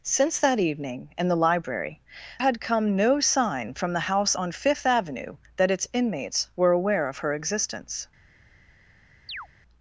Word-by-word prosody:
Since 280 +4 +2
that 270 -4 +3
evening 150 -6 -3
in 175 - -1
the 175 - +2
library 165 +1 0 0.4
had 250 -2 +1
come 215 -3 0
no 235 +9 +4
sign 210 - +1
from 175 +2 -3
the 170 +1 -2
house 200 +1 +2
on 180 -1 -4
Fifth 285 - -1
Avenue 225 - 0 0.2
that 185 0 +3
its 190 - -1
inmates 245 -3 -1
were 180 0 +5
aware 180 -3 +1
of 135 - -9
her 150 -2 -2
existence. 200 +8 -3
190 Hz, 145 wpm, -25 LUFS, 165-235 Hz, 0.4 s, were